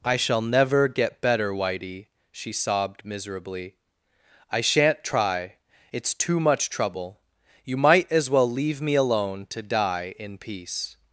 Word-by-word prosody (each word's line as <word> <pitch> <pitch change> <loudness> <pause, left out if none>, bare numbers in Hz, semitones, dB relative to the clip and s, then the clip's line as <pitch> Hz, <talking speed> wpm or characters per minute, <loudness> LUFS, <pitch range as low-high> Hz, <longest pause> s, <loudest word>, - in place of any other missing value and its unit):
"I 125 0 +2
shall 125 -2 +1
never 135 +4 +4
get 130 - -2
better, 115 -5 +1
Whitey," 95 0 -5 0.2
she 110 - -10
sobbed 100 -2 -2
miserably. 95 -2 -9 0.7
"I - - -1
shan't 150 +5 +4
try; 90 0 -2 0.3
it's - - -2
too 170 -1 0
much 150 -5 +2
trouble. 95 0 -5 0.5
You 130 0 -5
might 155 +6 +6
as 155 -5 +2
well 130 -3 +4
leave 140 +4 -3
me 150 -1 -1
alone 105 -7 0
to 115 - -9
die 95 -4 -2
in 100 -2 -12
peace." 95 -6 -8
110 Hz, 145 wpm, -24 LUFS, 95-135 Hz, 0.7 s, might